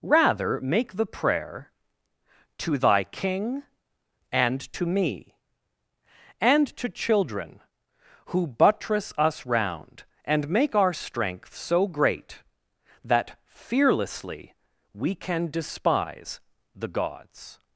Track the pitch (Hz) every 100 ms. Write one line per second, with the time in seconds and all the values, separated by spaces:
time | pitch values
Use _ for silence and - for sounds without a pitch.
0 | 175 311 254 101 95 127 131 180 247 190
1 | 220 - 139 87 78 95 135 _ _ _
2 | _ _ _ _ _ - - 139 120 101
3 | 98 - 190 190 220 269 - _ _ _
4 | _ _ _ 127 123 131 - - 170 190
5 | 170 82 - _ _ _ _ _ _ _
6 | _ _ - _ 226 294 277 - 240 -
7 | - 214 156 101 80 - _ _ _ _
8 | _ _ - 185 165 117 175 214 - 214
9 | - - 156 - 123 117 101 82 - -
10 | - _ - 151 143 190 294 214 185 165
11 | - 120 101 90 - - - 170 196 151
12 | 135 82 - - _ _ _ _ _ _
13 | 117 120 - - _ - - 254 285 135
14 | 98 - 95 78 - _ _ _ _ 101
15 | 147 196 - 170 170 160 156 - 175 123
16 | 82 71 - - _ _ _ - 107 95
17 | 85 69 - - - - _